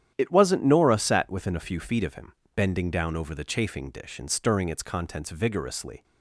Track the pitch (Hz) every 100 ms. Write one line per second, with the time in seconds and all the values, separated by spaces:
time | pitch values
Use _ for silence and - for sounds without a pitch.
0 | _ - 131 180 196 185 139 151 151 107
1 | - 101 - 92 - 85 - 85 - 117
2 | 85 - - _ _ - 98 92 90 85
3 | 82 82 78 76 73 - 110 69 67 -
4 | - - 67 - 120 104 87 78 - 90
5 | 87 80 76 80 113 98 65 - 65 -
6 | _ _